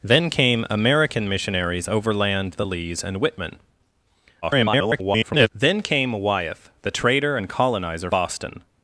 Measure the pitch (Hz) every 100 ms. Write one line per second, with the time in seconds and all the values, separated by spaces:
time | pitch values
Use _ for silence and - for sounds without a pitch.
0 | 101 135 170 - 127 117 113 107 113 147
1 | 151 117 101 98 - 92 87 90 87 107
2 | 110 104 101 98 95 - 101 87 85 85
3 | 87 95 143 - 82 - _ _ _ _
4 | _ _ _ _ - 139 113 131 202 -
5 | 95 101 113 156 110 104 135 208 - 147
6 | 131 110 101 98 82 - - _ 104 -
7 | 120 135 147 135 95 - 127 107 87 82
8 | 90 92 87 - 82 - _ _